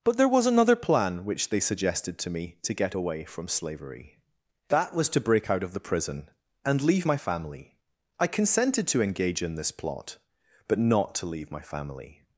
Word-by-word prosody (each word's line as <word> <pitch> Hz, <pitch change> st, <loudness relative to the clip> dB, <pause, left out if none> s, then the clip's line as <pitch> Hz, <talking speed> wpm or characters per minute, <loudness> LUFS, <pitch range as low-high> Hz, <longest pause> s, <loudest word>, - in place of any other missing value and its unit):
But 235 Hz, +1 st, +2 dB
there 265 Hz, 0 st, +7 dB
was 255 Hz, -2 st, +4 dB
another 240 Hz, -1 st, +7 dB
plan 100 Hz, -, 0 dB
which 105 Hz, -, -1 dB
they -, -, 0 dB
suggested -, -, 0 dB
to 90 Hz, -, -4 dB
me 85 Hz, 0 st, -8 dB
to 115 Hz, -, -1 dB
get 100 Hz, -3 st, -2 dB
away 90 Hz, -4 st, -4 dB
from 85 Hz, +2 st, -11 dB
slavery; 70 Hz, -6 st, -5 dB, 0.5 s
that -, -, +2 dB
was 160 Hz, -2 st, +2 dB
to 150 Hz, -2 st, +1 dB
break 110 Hz, -2 st, +2 dB
out 95 Hz, 0 st, +1 dB
of 90 Hz, -, -10 dB
the -, -, -6 dB
prison 75 Hz, +1 st, -4 dB, 0.3 s
and 140 Hz, 0 st, +2 dB
leave 170 Hz, +4 st, +3 dB
my 150 Hz, -2 st, +2 dB
family. 85 Hz, -, -6 dB, 0.4 s
I 175 Hz, -, +3 dB
consented 220 Hz, +3 st, +3 dB
to 125 Hz, -6 st, +4 dB
engage 90 Hz, -2 st, -2 dB
in 85 Hz, -1 st, -4 dB
this 80 Hz, -1 st, -1 dB
plot, -, -, -9 dB, 0.5 s
but -, -, +1 dB
not 115 Hz, -3 st, +2 dB
to 90 Hz, -, -2 dB
leave 80 Hz, -3 st, -9 dB
my 75 Hz, 0 st, -9 dB
family. 70 Hz, -4 st, -11 dB
100 Hz, 195 wpm, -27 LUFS, -, 0.5 s, there